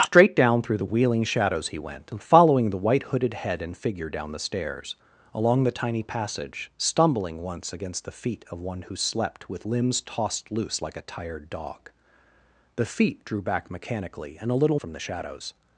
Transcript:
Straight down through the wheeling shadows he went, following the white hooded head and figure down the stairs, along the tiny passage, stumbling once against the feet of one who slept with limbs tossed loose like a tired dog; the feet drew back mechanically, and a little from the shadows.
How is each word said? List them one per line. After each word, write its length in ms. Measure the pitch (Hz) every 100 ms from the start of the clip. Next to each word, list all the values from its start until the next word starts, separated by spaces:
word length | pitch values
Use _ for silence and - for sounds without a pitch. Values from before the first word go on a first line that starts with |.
Straight 300 | - 175 202
down 280 | - 123 120
through 160 | - 107
the 60 |
wheeling 380 | 95 113 127 113
shadows 460 | 110 123 98 85 76
he 100 | 80
went, 400 | 73 71 - 104
following 520 | - 165 165 135 113
the 60 | 95
white 260 | 101 135
hooded 320 | - 127 127
head 260 | - 104 87
and 160 | 85 87
figure 320 | 120 92 80
down 240 | 80 76
the 60 | 76
stairs, 580 | - 101 76 67 - - _ _ _
along 300 | 110 113 127
the 60 | 127
tiny 320 | - 120 113
passage, 720 | 110 117 107 - 69 - - _
stumbling 640 | - - 160 117 90 80
once 300 | 90 87 -
against 340 | 85 92 87 -
the 60 |
feet 320 | - 123 104 -
of 80 | 87
one 240 | 90 92
who 140 | 90 95
slept 540 | - 113 110 - -
with 160 | 92 104
limbs 340 | 120 123 123
tossed 500 | - - 107 - -
loose 300 | 107 104 -
like 160 | 78 76
a 80 |
tired 460 | - - 85 80 76
dog; 400 | 82 76 - - _ _ _ _ _ _ _ _ -
the 100 | 113
feet 400 | - 208 - -
drew 160 | 107
back 280 | 95 90 -
mechanically, 680 | 90 - 113 87 - 73 80
and 100 | 110
a 80 | 127
little 220 | 147 147
from 160 | 82
the 80 | 76
shadows. 540 | - 87 76 71 - - _